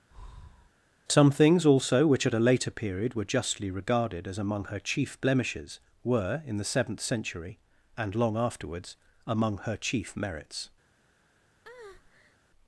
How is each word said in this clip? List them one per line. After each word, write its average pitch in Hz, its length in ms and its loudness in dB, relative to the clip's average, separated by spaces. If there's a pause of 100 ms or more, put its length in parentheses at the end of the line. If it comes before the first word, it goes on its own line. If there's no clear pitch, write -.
(1080)
Some 147 220 8
things 156 340 6
also 135 400 6
which 135 220 4
at 120 60 0
a 113 60 0
later 120 320 2
period 104 440 -4
were 104 100 -2
justly 107 460 -4
regarded 98 560 -2
as 95 100 -8
among 101 280 -4
her 101 140 -8
chief - 420 -4
blemishes 123 580 0 (240)
were, 120 420 0
in 110 120 -6
the 101 80 -4
seventh 117 360 -2
century, 107 580 -6 (380)
and 104 200 -4
long 113 220 0
afterwards, 87 600 -6 (300)
among 110 320 0
her 107 180 -6
chief - 400 -4
merits. - 540 -10 (2000)